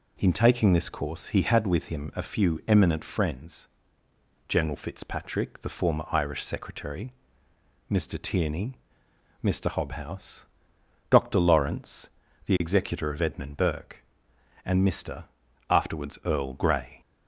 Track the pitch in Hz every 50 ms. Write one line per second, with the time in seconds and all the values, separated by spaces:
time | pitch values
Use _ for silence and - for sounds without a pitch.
0 | _ _ _ - - 92 87 - 113 123 123 - 110 98 90 85 - - - -
1 | 78 73 82 - - - - 101 87 - 120 113 107 104 87 80 - - 85 73
2 | 73 - - 90 87 - - 107 101 87 80 - _ - 107 104 98 87 80 80
3 | - - - - 101 85 67 64 73 85 - - - _ _ _ _ _ _ _
4 | _ _ _ _ _ _ _ _ _ - - 87 80 78 73 - - - - -
5 | - - - 73 - - - 98 120 131 _ - - 87 - - 95 85 78 78
6 | 78 - - 78 73 71 73 - - - - - - - - - - 76 71 82
7 | 107 131 _ _ _ _ _ _ _ _ _ _ _ _ _ _ _ _ 101 95
8 | - - - 80 - - - 92 82 76 76 82 101 131 131 _ _ _ _ _
9 | _ _ _ _ _ _ _ _ - 104 92 - - 87 - - 78 71 69 -
10 | 71 71 85 92 - - - - - _ _ _ _ _ _ _ _ _ _ _
11 | _ _ - 120 - - - 95 87 87 82 76 69 71 85 87 - - - -
12 | - - _ _ _ _ _ _ - - 98 87 85 82 95 98 - - - -
13 | 78 76 73 76 82 78 - - 69 71 73 - 92 87 76 - - _ - -
14 | _ _ _ _ _ _ _ _ _ _ _ - _ - 92 92 95 95 87 -
15 | - - 67 76 82 _ _ _ _ _ _ _ _ _ 90 85 - - 85 78
16 | 73 73 - - _ 85 78 73 67 67 67 - - 82 73 69 69 - - -
17 | _ _ _ _ _